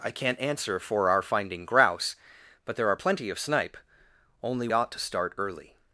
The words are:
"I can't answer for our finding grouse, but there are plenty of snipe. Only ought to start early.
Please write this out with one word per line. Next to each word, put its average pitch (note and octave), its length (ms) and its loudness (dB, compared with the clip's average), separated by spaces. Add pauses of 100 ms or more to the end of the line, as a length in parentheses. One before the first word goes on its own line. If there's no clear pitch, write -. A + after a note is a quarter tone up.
"I A2 60 -2
can't B2+ 300 -2
answer B2+ 400 -2
for G2 320 2
our F#2+ 100 6
finding F#2 420 -2
grouse, G#2 520 4 (500)
but - 100 -6
there A2+ 140 2
are G2 60 4
plenty D#3 380 0
of E2+ 80 -6
snipe. C#3 380 -2 (640)
Only B2 320 -4
ought A#2 200 2
to - 60 -14
start F2+ 380 -4
early. F#2 400 -8 (160)